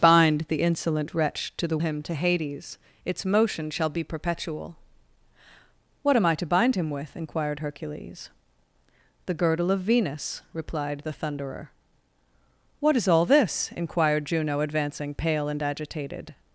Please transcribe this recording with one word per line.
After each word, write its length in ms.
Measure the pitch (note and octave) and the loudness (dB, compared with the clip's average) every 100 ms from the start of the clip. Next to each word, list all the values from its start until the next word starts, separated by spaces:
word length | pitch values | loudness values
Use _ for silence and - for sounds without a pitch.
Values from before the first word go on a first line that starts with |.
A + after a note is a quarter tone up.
'Bind 440 | E3 E3+ D#3+ D3+ D#3 | 8 8 6 2 -2
the 140 | D#3 | 0
insolent 500 | E3+ E3 E3 D#3 D3 | 0 0 0 -2 -2
wretch 420 | E3+ D3+ - - - | -2 -2 -2 -10 -6
to 100 | E3 | -2
the 100 | D#3 | 0
him 240 | E3 D3+ | 0 -4
to 120 | D3+ | -6
Hades; 640 | D3+ F3+ F3 D3+ C#3+ - - _ _ - | -2 0 0 -2 -6 -12 -18 _ _ -6
its 180 | E3+ | -4
motion 460 | F#3+ G#3 A3 - D#3 | 2 4 2 0 -6
shall 180 | - D#3+ | -2 -2
be 160 | D#3 | -2
perpetual.' 720 | D#3+ D#3 F3 E3 - D#3 D#3 E3 - - _ _ _ _ - - _ _ _ _ | -6 -4 -4 -4 -6 -8 -10 -14 -20 -20 _ _ _ _ -20 -20 _ _ _ _
'What 160 | C#4+ B3+ | 2 4
am 80 | F3+ | 4
I 100 | D#3+ | 2
to 100 | D#3 | 2
bind 300 | F3 B3 G3 | 2 4 2
him 140 | D#3+ | -2
with?' 260 | C#3+ D3+ - | -4 -8 -8
inquired 440 | D#3+ D#3+ D3+ D3 | -6 -4 -2 -4
Hercules. 720 | D3 - D3+ D3 E3+ F3 - _ _ _ _ _ _ _ _ _ - | -6 -6 -10 -8 -12 -14 -18 _ _ _ _ _ _ _ _ _ -6
'The 80 | |
girdle 380 | D#3+ E3+ D#3+ F3 | 2 2 4 2
of 80 | F#3+ | 2
Venus,' 600 | F#3 A#3+ E3+ D3 - - _ | 4 2 2 -4 -8 -10 _
replied 480 | E3 - D#3 D3 D3 | -10 -4 -4 -4 -4
the 140 | D#3 | -6
Thunderer. 560 | D3 D#3 C#3+ C#3 - - _ _ _ _ _ _ _ _ _ _ _ | -4 -4 -4 -6 -8 -12 _ _ _ _ _ _ _ _ _ _ _
'What 180 | D4 C4+ | 2 4
is 100 | F#3+ | 4
all 160 | E3 | 4
this?' 480 | F3 D4 G#3 - - - | 6 6 4 -2 -6 -6
inquired 480 | E3+ - D#3 D3+ D3 | -4 0 2 2 0
Juno, 340 | E3 D3+ D3 | -2 0 0
advancing, 540 | D3 D3+ D3 - D3 | 0 -2 -4 -4 -8
pale 340 | C#3+ D#3+ D3+ D3 | -2 0 0 -2
and 140 | D3+ | -2
agitated. 720 | D3 D3 D3+ D#3+ C#3 D#3+ D3+ - _ | -4 -4 -6 -6 -6 -8 -12 -18 _